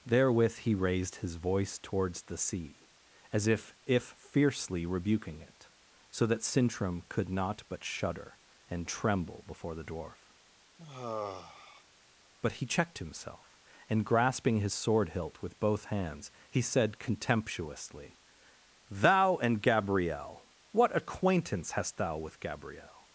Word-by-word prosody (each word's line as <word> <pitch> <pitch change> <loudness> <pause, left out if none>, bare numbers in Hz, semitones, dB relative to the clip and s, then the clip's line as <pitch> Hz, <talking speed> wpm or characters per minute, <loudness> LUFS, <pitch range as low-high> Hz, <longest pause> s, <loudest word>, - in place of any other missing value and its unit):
Therewith 115 -2 +5
he 110 -3 +2
raised 90 -1 0
his 90 -4 -6
voice 95 +4 -1
towards 95 -4 -3
the - - -10
sea, 75 -4 -3 0.4
as 105 0 +1
if 110 -1 +1
if 125 -2 +4
fiercely 120 -15 0
rebuking 90 -2 -1
it, - - -21 0.4
so 120 - +2
that 115 0 +1
Sintram 105 -10 +1
could 100 -5 -2
not 95 +3 -2
but - - -9
shudder - - -5 0.3
and 85 -1 -6
tremble 100 -7 -1
before 85 -1 -10
the 80 - -10
dwarf. 80 0 -12 2.1
But - - 0
he - - -5
checked - - +1
himself, - - -12 0.3
and 110 -1 +2
grasping 120 0 +4
his 100 -1 0
sword 110 -2 +2
hilt - - -7
with - - -10
both 105 0 +1
hands, 85 -8 -5 0.2
he 130 - +2
said, 110 -2 +2
contemptuously: 110 - -3 0.7
"Thou 185 - +6
and 120 -3 +2
Gabrielle! 100 -6 +1 0.2
what 240 +2 +5
acquaintance 170 - +1
hast - - -2
thou 80 - -2
with 80 +1 -10
Gabrielle?" - - -11
105 Hz, 130 wpm, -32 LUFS, 90-115 Hz, 2.1 s, Thou